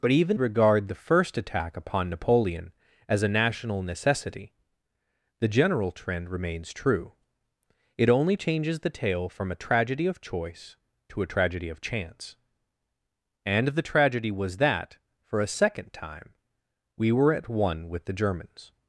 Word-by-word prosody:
But 120 - +3
even 175 +9 +4
regard 110 - +4
the - - -6
first 170 -2 +2
attack 90 -6 -4
upon 90 +1 -3
Napoleon 90 -2 +1 0.3
as 105 0 +1
a 110 - +3
national 110 -1 +1
necessity, 95 +11 -2 0.9
the 115 - +2
general 110 - +2
trend 85 -1 -7
remains 85 -2 -7
true. - - -1 0.8
It 115 - +4
only 145 +11 +5
changes 160 -3 -2
the 175 - -1
tale 90 - -3
from 100 -3 -6
a 85 - -9
tragedy 125 +7 +1
of 185 -1 -2
choice 85 -1 -9 0.3
to - - -7
a - - -1
tragedy 90 -1 -1
of 80 - -12
chance. 105 -9 -7 1.1
And 105 +7 +2
the 160 +4 +1
tragedy 125 -9 +2
was 95 -2 -5
that, - - +1 0.2
for 110 - -3
a 105 - 0
second 210 - 0
time, - - -14 0.6
we 110 +1 +2
were 140 +6 +5
at 150 - -4
one 95 -8 -1
with 85 +1 -9
the 95 - -5
Germans. 95 -5 -4
105 Hz, 155 wpm, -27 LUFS, 90-130 Hz, 1.1 s, only